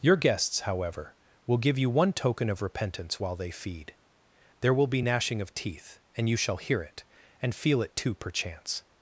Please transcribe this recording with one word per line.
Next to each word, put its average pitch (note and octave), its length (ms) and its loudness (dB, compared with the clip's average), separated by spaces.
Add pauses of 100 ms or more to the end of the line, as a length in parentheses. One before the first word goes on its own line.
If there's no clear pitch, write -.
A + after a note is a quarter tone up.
Your E3 120 8
guests, C3+ 460 2
however, F2+ 540 -4 (300)
will A#2+ 140 2
give C3 180 2
you C3 120 2
one D#3+ 220 4
token A#2+ 380 0
of G2+ 140 -2
repentance F#2 580 -4
while F2+ 160 -2
they F2+ 140 -6
feed; E2 440 -10 (680)
there B2 100 6
will C#3 140 4
be B2+ 160 0
gnashing A#2+ 420 0
of F#2 140 -8
teeth, - 420 -10 (180)
and A#2 140 2
you A#2 60 4
shall G2 220 -2
hear A2 240 -2
it, - 220 -14 (380)
and B2 120 -2
feel C#3+ 280 2
it - 140 -6
too A2+ 180 -2
perchance! - 680 -8 (180)